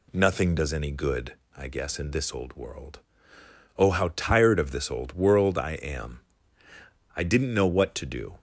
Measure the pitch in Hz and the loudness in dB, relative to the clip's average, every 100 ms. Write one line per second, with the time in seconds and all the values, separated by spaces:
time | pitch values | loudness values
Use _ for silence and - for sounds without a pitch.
0 | _ 90 95 - 90 80 76 78 73 71 | _ 2 2 4 0 2 -2 -2 -4 -4
1 | 71 64 62 - _ - 67 67 71 - | -2 -2 -6 -16 _ -14 -10 -8 -8 -8
2 | 73 73 - 64 62 - 60 60 67 - | -6 -4 -6 -8 -12 -12 -14 -14 -16 -20
3 | _ _ _ - - - _ - 98 90 | _ _ _ -20 -20 -20 _ 2 4 4
4 | 90 - - 113 113 95 71 69 - 60 | -2 -2 2 6 6 4 0 -4 -6 -6
5 | 65 87 95 101 98 87 73 80 71 65 | -8 0 4 6 4 0 -4 -6 -8 -8
6 | 57 60 _ _ _ _ - - - _ | -10 -14 _ _ _ _ -20 -20 -20 _
7 | _ - 85 117 131 107 95 90 95 - | _ -4 2 2 2 2 2 4 0 -2
8 | 65 64 50 - | -8 -8 -10 -14